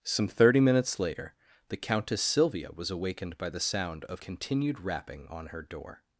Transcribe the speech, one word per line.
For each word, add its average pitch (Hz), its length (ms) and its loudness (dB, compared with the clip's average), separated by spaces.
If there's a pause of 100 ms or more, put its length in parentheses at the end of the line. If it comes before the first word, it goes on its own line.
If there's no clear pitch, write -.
Some - 240 -2
thirty 120 320 8
minutes 127 400 4
later 82 360 -4 (340)
the 98 80 -4
Countess 107 440 -2
Sylvia 110 520 2
was 85 180 -6
awakened 90 460 -4
by 90 120 -4
the 82 100 -6
sound 85 460 -4
of - 180 -10
continued 135 600 -4
rapping 78 480 -8
on 80 200 -12
her 82 140 -10
door. - 420 -14 (160)